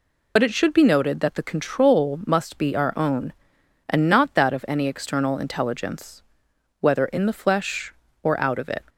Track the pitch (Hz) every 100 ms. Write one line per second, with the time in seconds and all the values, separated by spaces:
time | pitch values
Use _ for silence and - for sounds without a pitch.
0 | _ _ _ 214 247 - 330 320 277 143
1 | 139 - 147 - - 156 - - 277 208
2 | 143 143 175 165 - - 147 120 143 -
3 | 156 131 156 - _ _ _ _ - 151
4 | 156 208 285 - 135 131 - 147 139 -
5 | - 139 135 139 139 - 123 120 95 -
6 | - - _ _ _ _ _ _ 151 135
7 | 135 180 202 - - 196 - - - _
8 | _ _ 156 156 135 123 139 - _